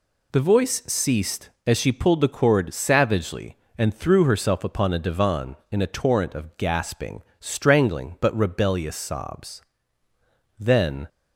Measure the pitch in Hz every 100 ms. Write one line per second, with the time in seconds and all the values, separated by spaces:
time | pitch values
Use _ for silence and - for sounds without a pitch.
0 | _ _ _ 139 147 226 254 - - -
1 | - 117 92 - - _ - 117 139 123
2 | 175 170 143 - 120 104 85 - - 139
3 | 127 98 80 62 55 - _ - 110 -
4 | 156 190 151 104 - 92 98 - 98 85
5 | 87 85 101 78 65 67 _ 104 95 -
6 | 135 117 85 78 80 - 107 127 - -
7 | 57 50 - _ - - 147 147 123 76
8 | 65 87 110 110 101 85 98 92 76 -
9 | - 71 50 - - - _ _ _ _
10 | _ _ _ _ _ _ 104 123 82 69
11 | 73 _ _